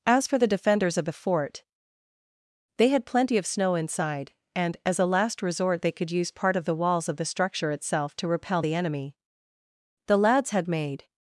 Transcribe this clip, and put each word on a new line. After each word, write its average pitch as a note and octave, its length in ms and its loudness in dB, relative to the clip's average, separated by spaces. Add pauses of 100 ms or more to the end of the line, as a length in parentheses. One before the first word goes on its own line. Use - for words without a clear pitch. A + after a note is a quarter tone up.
As B3+ 200 4
for C4+ 140 0
the A#3+ 80 4
defenders G3+ 500 2
of D#3+ 80 -2
the D#3+ 80 -6
fort, D#3+ 500 -4 (1120)
they A3+ 100 6
had C#4 180 2
plenty B3+ 320 2
of F#3 80 0
snow F#3+ 300 0
inside, D#3 560 -4 (240)
and, F3 300 -2
as F#3 140 0
a F#3 80 4
last F#3+ 340 0
resort F3+ 400 -2
they E3+ 100 0
could E3 200 -6
use F3 180 -2
part F#3+ 260 -2
of E3+ 100 -2
the E3+ 100 0
walls F3 340 0
of D3+ 80 -6
the E3 80 -4
structure F#3 460 -2
itself D3 460 -4
to F3+ 100 -6
repel E3+ 340 -2
the D#3 160 0
enemy. D3+ 400 -4 (920)
The G3+ 100 4
lads A#3+ 340 4
had F3+ 160 0
made D3+ 380 -4 (180)